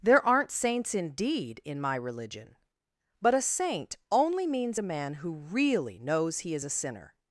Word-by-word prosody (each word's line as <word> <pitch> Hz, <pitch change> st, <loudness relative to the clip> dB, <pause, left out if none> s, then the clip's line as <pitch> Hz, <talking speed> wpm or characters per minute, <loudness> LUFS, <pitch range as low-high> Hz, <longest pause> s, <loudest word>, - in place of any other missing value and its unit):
There 255 Hz, +6 st, +8 dB
aren't 255 Hz, +4 st, +5 dB
saints 240 Hz, -2 st, 0 dB
indeed 190 Hz, -, -3 dB
in 145 Hz, -1 st, -8 dB
my 135 Hz, -1 st, -1 dB
religion: 115 Hz, -3 st, -9 dB, 0.7 s
but 235 Hz, +4 st, +6 dB
a 265 Hz, -, +3 dB
saint 360 Hz, +7 st, -1 dB
only 350 Hz, +5 st, +4 dB
means 245 Hz, -6 st, -1 dB
a 220 Hz, -, -1 dB
man 150 Hz, -6 st, -5 dB
who 165 Hz, +3 st, -7 dB
really 175 Hz, -, 0 dB
knows 160 Hz, +5 st, 0 dB
he 170 Hz, -4 st, -5 dB
is 145 Hz, -1 st, -4 dB
a 145 Hz, -, -8 dB
sinner. 140 Hz, -, -4 dB
175 Hz, 170 wpm, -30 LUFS, -, 0.7 s, There